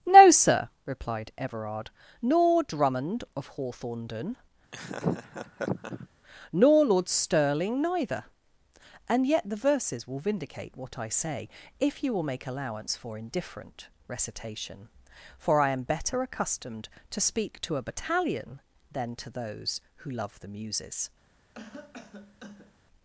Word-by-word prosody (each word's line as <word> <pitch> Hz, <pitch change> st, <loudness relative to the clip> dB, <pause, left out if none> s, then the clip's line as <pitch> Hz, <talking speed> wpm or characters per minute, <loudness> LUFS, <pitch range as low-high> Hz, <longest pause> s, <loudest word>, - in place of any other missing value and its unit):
"No, 390 Hz, 0 st, +15 dB
sir," 325 Hz, -, +7 dB, 0.2 s
replied 115 Hz, -4 st, -6 dB
Everard, 110 Hz, -4 st, -7 dB, 0.3 s
"nor 340 Hz, +5 st, +5 dB
Drummond 150 Hz, -, -1 dB
of 140 Hz, -, -8 dB
Hawthornden, 120 Hz, -, -7 dB, 2.2 s
nor 300 Hz, +3 st, +8 dB
Lord 185 Hz, -5 st, +2 dB
Stirling 170 Hz, -, +2 dB
neither. 350 Hz, +2 st, -2 dB, 0.9 s
And 255 Hz, +2 st, +3 dB
yet 315 Hz, 0 st, +3 dB
the 215 Hz, +1 st, -6 dB
verses 225 Hz, -, 0 dB
will 135 Hz, +2 st, -7 dB
vindicate 205 Hz, -2 st, -6 dB
what 130 Hz, 0 st, -12 dB
I 110 Hz, -1 st, -6 dB
say, 120 Hz, -2 st, -2 dB, 0.3 s
if 285 Hz, +2 st, -1 dB
you 270 Hz, -5 st, -1 dB
will 180 Hz, -4 st, -1 dB
make 130 Hz, -2 st, -6 dB
allowance 125 Hz, -5 st, -5 dB
for 110 Hz, -3 st, -11 dB
indifferent 115 Hz, +11 st, -9 dB, 0.2 s
recitation, 110 Hz, -1 st, -7 dB, 0.5 s
for 150 Hz, -, +3 dB
I 140 Hz, -1 st, +4 dB
am 130 Hz, -1 st, -3 dB
better 160 Hz, -, -2 dB
accustomed 125 Hz, -, -5 dB, 0.2 s
to 210 Hz, -, -6 dB
speak 215 Hz, +2 st, 0 dB
to -, -, -3 dB
a -, -, -3 dB
battalion 320 Hz, -, -3 dB, 0.3 s
than 120 Hz, -3 st, -5 dB
to 125 Hz, -, -11 dB
those 110 Hz, -3 st, -5 dB
who -, -, -12 dB
love 110 Hz, -5 st, -8 dB
the 90 Hz, -, -16 dB
muses. 105 Hz, 0 st, -5 dB
140 Hz, 120 wpm, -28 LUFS, -, 2.2 s, No